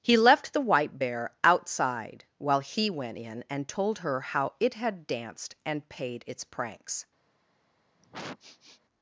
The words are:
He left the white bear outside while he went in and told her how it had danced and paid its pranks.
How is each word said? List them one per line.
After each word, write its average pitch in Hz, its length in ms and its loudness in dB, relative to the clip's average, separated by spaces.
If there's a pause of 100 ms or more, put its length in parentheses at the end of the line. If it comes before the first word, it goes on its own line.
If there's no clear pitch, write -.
He 233 140 6
left 240 360 6
the 302 80 2
white 151 380 2
bear 120 360 -2 (100)
outside 131 800 2 (140)
while 139 240 2
he 214 280 -2
went 131 280 -6
in 113 320 -10
and 139 180 -4
told 208 320 -2
her 135 220 -2
how 139 400 -2
it 247 140 0
had 214 300 -6
danced 117 600 -8
and 151 240 -6
paid 123 360 -8
its - 200 -12
pranks. - 600 -10 (2000)